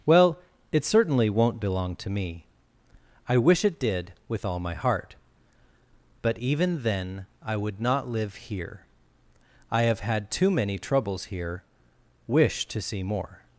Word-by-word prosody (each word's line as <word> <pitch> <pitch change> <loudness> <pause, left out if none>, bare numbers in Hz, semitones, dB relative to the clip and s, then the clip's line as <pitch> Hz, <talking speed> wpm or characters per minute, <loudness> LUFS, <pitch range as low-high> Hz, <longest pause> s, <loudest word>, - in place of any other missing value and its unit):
"Well, 175 +2 +8 0.3
it 155 -3 +2
certainly 145 - +5
won't 115 +2 +2
belong 95 -3 -2
to - - -8
me." 90 -4 -5 0.8
"I 125 +1 +4
wish 170 - +6
it 205 -5 +2
did, 90 -7 -2
with 110 -3 -4
all 90 0 -2
my 90 -1 -4
heart. - - -1 1.1
But 115 -1 0
even 150 +4 0
then, 95 -3 -3 0.2
I 110 0 -3
would 105 0 -4
not 130 +3 +1
live 110 -4 -3
here. 105 -6 -9 0.9
I 115 +1 +3
have 115 -3 +2
had 105 -1 -3
too 190 +2 +3
many 100 - 0
troubles 100 -9 -1
here 90 -1 -7 0.6
wish - - +3
to - - -5
see 95 -3 -5
more." 95 -8 -5
110 Hz, 150 wpm, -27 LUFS, 95-130 Hz, 1.1 s, Well